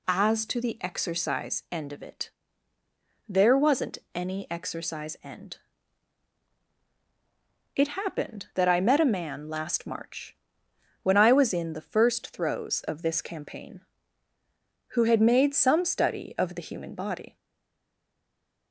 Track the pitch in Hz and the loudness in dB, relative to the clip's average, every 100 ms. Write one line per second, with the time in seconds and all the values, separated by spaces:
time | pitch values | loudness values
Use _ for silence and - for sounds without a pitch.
0 | - 180 214 226 - 240 233 - 180 - | -2 2 2 2 -2 -2 -2 -4 -6 -4
1 | - 165 160 135 120 - _ 165 143 143 | -4 -2 -2 -4 -4 -8 _ -6 -6 -10
2 | 85 _ - _ _ _ _ _ _ _ | -12 _ -12 _ _ _ _ _ _ _
3 | _ _ - 185 214 269 302 269 - - | _ _ -2 4 6 6 4 2 -2 -8
4 | _ - 180 190 - 170 - 165 165 156 | _ -6 -4 -6 -6 -8 -6 -8 -8 -8
5 | 156 - 139 123 180 - _ _ _ _ | -8 -10 -14 -14 -14 -18 _ _ _ _
6 | _ _ _ _ _ _ _ _ _ _ | _ _ _ _ _ _ _ _ _ _
7 | _ _ _ _ _ _ _ - 285 - | _ _ _ _ _ _ _ 0 0 0
8 | 415 - - 208 - - 180 180 196 285 | -4 -4 -6 -8 -8 0 2 4 4 4
9 | 294 190 160 139 151 156 160 - - 131 | 4 2 -4 -8 -6 -6 -4 -6 -6 -8
10 | - - - _ _ _ _ _ _ _ | -8 -14 -16 _ _ _ _ _ _ _
11 | 190 196 220 269 254 175 165 156 - 160 | 2 6 8 6 4 2 -2 -6 -2 2
12 | 233 - - - 160 - 73 - - 160 | 2 2 -10 -4 -2 -2 -4 -4 -4 -2
13 | 165 165 - 160 147 135 73 - _ _ | -2 -2 -6 -10 -10 -12 -12 -16 _ _
14 | _ _ _ _ _ _ _ _ _ - | _ _ _ _ _ _ _ _ _ 0
15 | 226 226 220 247 285 285 254 320 349 - | 4 6 6 6 4 2 2 2 0 0
16 | 143 - - - 175 175 156 170 135 - | 0 -2 -8 -4 -4 -4 -8 -10 -8 -6
17 | 202 190 - _ _ _ _ _ _ _ | -6 -6 -10 _ _ _ _ _ _ _
18 | _ _ _ _ _ _ _ | _ _ _ _ _ _ _